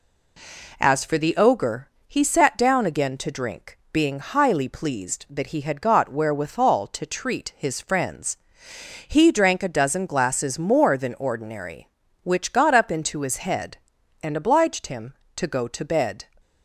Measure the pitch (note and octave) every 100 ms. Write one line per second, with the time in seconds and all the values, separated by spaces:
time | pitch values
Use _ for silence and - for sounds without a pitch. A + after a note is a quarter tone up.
0 | _ _ _ - - - - - C#3 C#3
1 | - D#3+ D#3+ E3+ A3 B3+ B2+ A2+ - _
2 | _ C#4+ C#4+ E4 C#4+ - B3 C4 G3 D3
3 | C#3 C3+ D#3+ C#3 A#2+ E2+ - _ _ D#3+
4 | D3 C#3 - C#4 C#4+ E3+ B2+ - D#3+ A#2
5 | F2+ - - C#3+ C3+ D#3 C#3+ D3 A3 G#3
6 | A#2+ C3+ D#3 C#3+ D3 - B3+ A#2+ G2+ -
7 | D3+ - B3+ F3+ - _ C#3 - - F#3+
8 | B2 C2+ - - _ _ - - - -
9 | - D4+ E4 B3 F#3+ F#3 F#3 D3+ C#3 F#3
10 | F#3 C#3 B2+ - C#3+ C#3 F3 C4+ C4 C3+
11 | B2+ - C3+ A2+ A2 G#2+ F2 C#2+ _ _
12 | _ _ F3+ F3+ - A#3 D4+ B3+ - D#3+
13 | D3+ D#3 C#3 - F#3 B2+ F#2 - _ _
14 | _ _ D#3+ D3+ F3+ D4+ E4 - - B2+
15 | A#2 _ _ - E3+ C3 A#2+ - D3+ D#3+
16 | A#2 G2+ - _ _ _